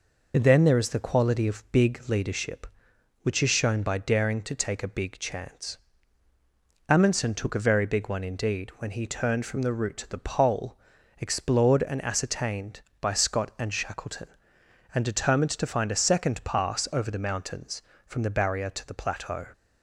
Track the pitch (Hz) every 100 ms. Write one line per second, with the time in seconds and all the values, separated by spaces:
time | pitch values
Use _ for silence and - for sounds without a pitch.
0 | _ _ _ - 120 139 165 123 113 113
1 | - 127 120 113 110 104 _ 127 120 123
2 | - 107 95 90 - - - _ _ _
3 | _ _ 123 - 135 - 120 107 101 98
4 | - 110 107 110 104 143 - 101 101 -
5 | 92 - - 92 90 - - - _ _
6 | _ _ _ _ _ _ _ _ - 156
7 | 196 185 117 107 110 104 113 107 104 107
8 | 101 95 95 92 110 98 98 - 110 101
9 | 110 - 120 117 117 139 127 113 107 -
10 | - 92 - - 135 104 - _ _ _
11 | _ _ - - - 120 120 139 - 135
12 | 123 107 127 - 120 101 101 - _ _
13 | 104 95 - 117 104 - 113 - - -
14 | - - - _ _ _ _ _ _ 127
15 | 120 110 - 131 151 - 143 120 110 101
16 | - 180 151 113 - 107 95 - - 143
17 | 110 101 101 95 - - - - _ _
18 | _ 127 110 104 98 95 98 - - 101
19 | - - - 87 87 - _ _